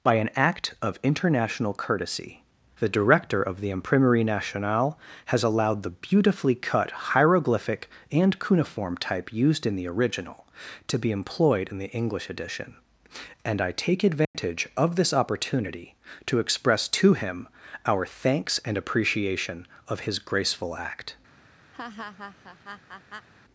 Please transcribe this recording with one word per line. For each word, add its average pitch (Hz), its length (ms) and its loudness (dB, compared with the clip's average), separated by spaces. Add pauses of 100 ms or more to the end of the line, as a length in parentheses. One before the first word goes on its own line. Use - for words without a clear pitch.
By 120 120 6
an 107 200 0
act 151 460 0
of 104 220 -2
international 123 720 0
courtesy, - 680 -6 (380)
the 113 100 0
director 110 540 4
of 95 180 -4
the 101 80 -4
Imprimerie 120 540 4
Nationale 107 720 -2 (280)
has 117 180 0
allowed 110 400 2
the 95 80 -6
beautifully 185 640 2
cut - 340 -2
hieroglyphic 131 1000 2 (240)
and 185 280 2
cuneiform 110 580 0
type - 340 -6
used 131 360 2
in 104 80 0
the 90 120 -4
original 95 600 -4 (400)
to 135 100 -2
be 117 140 0
employed 104 580 0
in 98 100 -10
the 95 100 -8
English 113 400 -4
edition, - 460 -10 (680)
and 107 160 -2
I 90 140 0
take 185 320 0
advantage 143 720 0
of 165 180 2
this 175 160 2
opportunity 104 880 -2 (300)
to 120 120 2
express - 480 0
to - 240 6
him 92 380 -2 (360)
our 98 200 2
thanks - 580 -2
and 110 140 -4
appreciation 95 920 -2 (220)
of 104 120 -6
his 101 160 -4
graceful 87 600 -2
act. - 400 -12 (2250)